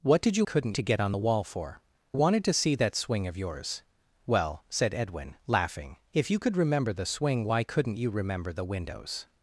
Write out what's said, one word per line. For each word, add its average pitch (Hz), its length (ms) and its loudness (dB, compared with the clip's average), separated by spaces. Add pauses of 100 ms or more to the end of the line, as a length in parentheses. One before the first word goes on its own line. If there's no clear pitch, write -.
"What 151 200 6
did 220 120 4
you 208 120 4
couldn't 127 340 0
to - 60 0
get 104 180 2
on 101 140 2
the 101 100 0
wall 110 220 2
for?" 78 380 -8 (300)
"wanted 175 340 2
to 185 80 2
see 151 220 2
that 117 200 0
swing 101 320 -2
of 87 120 -6
yours." 82 420 -8 (460)
"Well," 82 420 2
said - 240 0
Edwin, 85 440 -6 (100)
laughing, 87 500 -2 (160)
"if 151 160 0
you 208 100 2
could 208 180 0
remember 143 360 2
the 92 140 -4
swing 135 360 0
why 113 200 0
couldn't 120 340 -2
you 120 140 -2
remember 95 420 -2
the 92 120 -6
windows?" 85 600 -6 (180)